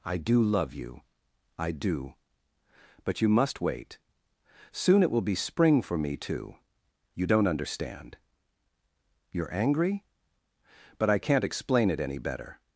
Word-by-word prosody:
I 90 +1 -3
do 120 +9 +3
love 105 -6 +1
you. - - -11 0.6
I 85 0 -3
do. 70 -3 -4 0.9
But - - -3
you 110 - +4
must 120 +6 +2
wait. - - -5 0.7
Soon 190 +2 +5
it 170 - +2
will 120 - +2
be 100 -3 -1
spring 155 - +4
for 90 -4 -4
me, 75 -2 -2
too. - - -7 0.6
You 90 +1 -2
don't 110 +1 +4
understand? 75 -5 -5 1.1
You're 85 -1 -5
angry? 160 - +1 1.0
But 110 - +2
I 105 -1 +4
can't 140 +1 +2
explain 120 -6 +1
it 85 - -2
any 70 0 -4
better." - - -8
105 Hz, 140 wpm, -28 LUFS, 85-130 Hz, 1.1 s, Soon